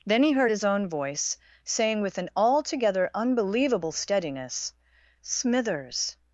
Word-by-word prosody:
Then 220 +6 +5
he 305 - +5
heard 265 -4 +4
his 210 -1 -1
own 200 -1 +2
voice 145 -3 -2 0.3
saying 220 -2 +1
with 195 -2 -3
an 180 -1 -4
altogether 225 - +2
unbelievable 225 - +1
steadiness: 145 -9 -3 0.5
"Smithers! 200 - -1
205 Hz, 125 wpm, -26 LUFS, 180-240 Hz, 0.5 s, Then